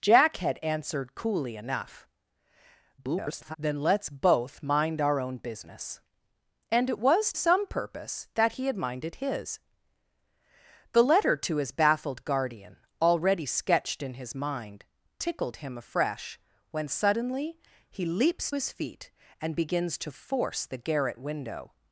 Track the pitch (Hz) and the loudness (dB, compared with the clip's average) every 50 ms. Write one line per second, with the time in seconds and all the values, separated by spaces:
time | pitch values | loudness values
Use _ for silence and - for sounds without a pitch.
0 | - 202 220 247 294 311 - - 180 151 127 - - 156 156 156 147 - - 143 | 6 8 8 8 8 4 0 0 -2 -2 -2 0 -2 -2 -2 -2 -4 -4 -4 -4
1 | 131 123 _ - - 226 208 170 139 123 110 104 107 123 135 117 95 - - - | -4 -6 _ -4 -2 0 0 0 -2 -2 -6 -8 -6 -4 -4 -4 -4 -8 -14 -20
2 | - _ _ _ _ _ _ _ _ _ _ _ _ _ _ _ _ _ _ - | -20 _ _ _ _ _ _ _ _ _ _ _ _ _ _ _ _ _ _ -10
3 | - 127 156 190 180 - - - - - 160 - 147 151 147 143 143 160 196 208 | -4 -4 -2 -2 -2 -4 -6 -8 -12 -12 -10 -4 -2 -2 -2 2 2 2 2 2
4 | - - 147 135 - 185 165 123 120 127 - - - 143 143 147 156 160 165 151 | 0 -8 -8 2 6 6 6 6 4 -4 -10 -8 -2 2 2 2 2 2 0 0
5 | 147 143 147 139 127 127 127 123 - 98 90 - - 82 95 - - - - - | 2 2 2 2 0 -2 -6 -6 -6 -8 -8 -8 -12 -16 -14 -14 -12 -14 -14 -16
6 | _ _ _ _ _ _ _ _ _ _ _ _ _ _ 226 240 254 247 262 - | _ _ _ _ _ _ _ _ _ _ _ _ _ _ 0 0 2 0 -2 2
7 | 214 254 320 415 427 - - - - 330 349 392 415 - - 147 104 - - 87 | 4 4 4 4 2 -2 -4 -2 2 4 4 4 2 -2 -4 -6 -6 -6 -10 -12
8 | 95 - - - - _ _ - 220 226 - - 254 269 247 202 143 123 127 127 | -10 -10 -12 -12 -14 _ _ 0 0 2 0 -2 -2 -2 -2 -2 -4 -4 -4 -4
9 | 139 165 - - 277 277 196 113 90 - - - _ _ _ _ _ _ _ _ | -6 -8 -6 -4 -4 -2 -2 -4 -4 -8 -12 -12 _ _ _ _ _ _ _ _
10 | _ _ _ _ _ _ _ _ _ _ _ _ _ - - - _ _ - 233 | _ _ _ _ _ _ _ _ _ _ _ _ _ -20 -20 -20 _ _ 4 4
11 | 240 254 311 381 - 202 160 139 - - 160 147 143 127 - - 156 151 156 151 | 6 8 6 4 6 4 0 0 0 -2 0 0 -2 -2 0 4 4 4 4 4
12 | - 151 135 131 _ - 139 135 131 123 120 104 98 90 - _ _ _ _ _ | 0 -6 -6 -6 _ -2 0 0 0 -2 -6 -10 -14 -18 -20 _ _ _ _ _
13 | 165 170 170 165 160 190 196 180 151 127 - - - - 175 156 - - - _ | 4 4 4 4 4 2 2 0 -2 -6 -6 -4 2 2 2 2 2 -4 -6 _
14 | 147 131 127 123 131 117 - 135 143 147 143 127 110 104 101 101 - _ _ _ | -6 -8 -6 -8 -10 -10 -8 -6 -4 -4 -4 -6 -8 -10 -14 -18 -20 _ _ _
15 | _ _ _ _ - 349 330 - 165 127 113 - - 135 123 120 - - - 180 | _ _ _ _ -6 -6 -2 -2 -4 -4 -4 -8 -10 -8 -8 -10 -12 -4 0 2
16 | 151 110 104 - - - - _ _ _ _ _ _ _ - 156 151 143 - - | 2 2 0 -6 -10 -14 -14 _ _ _ _ _ _ _ -4 -4 -4 -4 -2 2
17 | - 202 202 233 240 247 254 269 294 320 330 _ _ _ _ _ _ _ - - | 2 2 4 2 0 -2 -4 -4 -4 -6 -8 _ _ _ _ _ _ _ -6 -4
18 | 180 165 165 190 254 339 339 - - - 285 285 - - - _ 160 120 - _ | -2 -2 2 2 2 2 2 0 -6 -4 -4 -4 -4 -6 -6 _ -8 -8 -8 _
19 | - - _ _ _ - - _ 160 160 156 151 165 151 175 175 175 175 - - | -18 -20 _ _ _ -20 -12 _ -6 -4 -2 -2 -2 0 0 0 0 -2 -4 -6
20 | - 151 - - - - 269 262 175 101 - - - - 135 123 _ - 156 147 | -8 -10 -10 -12 -8 -4 -2 -2 -2 -2 -2 -6 -8 -6 -8 -8 _ 0 0 0
21 | 139 123 - - 131 147 151 151 131 117 92 73 62 - _ _ _ _ | 0 0 -4 -6 -8 -6 -6 -6 -6 -6 -8 -8 -10 -12 _ _ _ _